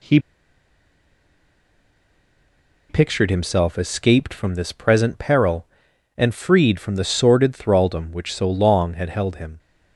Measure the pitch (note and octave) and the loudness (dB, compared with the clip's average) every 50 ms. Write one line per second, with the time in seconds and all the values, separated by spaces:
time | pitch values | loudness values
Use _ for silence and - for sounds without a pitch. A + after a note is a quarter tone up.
0 | _ - D3 D3 - _ _ _ _ _ _ _ _ _ _ _ _ _ _ _ | _ 2 0 0 0 _ _ _ _ _ _ _ _ _ _ _ _ _ _ _
1 | _ _ _ _ _ _ _ _ _ _ _ _ _ _ _ _ _ _ _ _ | _ _ _ _ _ _ _ _ _ _ _ _ _ _ _ _ _ _ _ _
2 | _ _ _ _ _ _ _ _ _ _ _ _ _ _ _ _ _ _ - - | _ _ _ _ _ _ _ _ _ _ _ _ _ _ _ _ _ _ 0 0
3 | D3+ - - - A2 F#2 F#2+ F2+ E2+ - - F#2+ F2 E2 - - F2+ - - - | 2 2 2 -2 0 0 0 -2 -2 -2 0 0 0 0 -2 -6 -8 -6 -8 0
4 | - A#2 A#2 C3 - - - - - F#2+ F2+ F2 F2 - - - - - A2 A2 | 2 4 4 4 2 -2 -12 -6 -6 -6 -4 -4 -6 -8 -10 -4 2 2 2 4
5 | A2+ A#2+ - _ - - C#3+ C3+ A2 F2+ E2+ E2+ - _ _ _ _ _ _ _ | 2 -2 -4 _ -4 -2 0 2 2 0 -2 -4 -8 _ _ _ _ _ _ _
6 | _ _ _ - A#2+ A#2+ A2 - - - F3+ F#3+ D#3 A#2 G2+ F2+ - - G2+ F#2+ | _ _ _ -2 -2 -2 -2 -6 0 2 4 4 4 2 0 -2 -4 -6 -4 -4
7 | F#2+ - - - - A#2+ B2 B2+ C3+ C3 B2+ - - A2 G2+ F#2 F#2 F2+ - D#2+ | -4 -4 -2 2 4 4 4 4 2 0 -2 -4 -2 0 2 2 2 0 -2 -6
8 | D#2+ E2 D#2+ F2 F2 - - - G#2 F#2 F#2+ F#2+ G#2 G#2+ G#2 F#2 F2 F2 E2 E2 | -10 -8 -10 -10 -10 -10 -6 -4 -2 -2 0 2 2 4 4 2 0 -2 -4 -8
9 | F#2 F2 - G#2+ G2 F#2+ F2 - E2 D#2 D#2 D#2+ _ _ _ _ _ _ _ | -8 -6 -4 -4 -4 -4 -6 -8 -14 -14 -16 -18 _ _ _ _ _ _ _